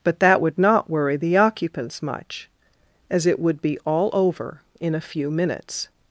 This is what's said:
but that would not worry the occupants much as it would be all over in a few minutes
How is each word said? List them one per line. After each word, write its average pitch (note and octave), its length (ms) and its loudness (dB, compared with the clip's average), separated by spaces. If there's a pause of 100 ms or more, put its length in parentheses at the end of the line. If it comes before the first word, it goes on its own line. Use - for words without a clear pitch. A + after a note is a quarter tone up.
but E3+ 160 0
that F#3 220 4
would D#3+ 160 0
not G3+ 320 4
worry D3 280 0
the E3+ 200 0
occupants F3+ 640 0
much - 480 -10 (600)
as E3+ 160 0
it F3 140 2
would D#3+ 220 0
be D3+ 240 -2
all D#3+ 280 0
over F3+ 480 -2 (180)
in E3 160 -2
a D#3+ 60 -4
few D3 280 -6
minutes D#3 600 -4 (200)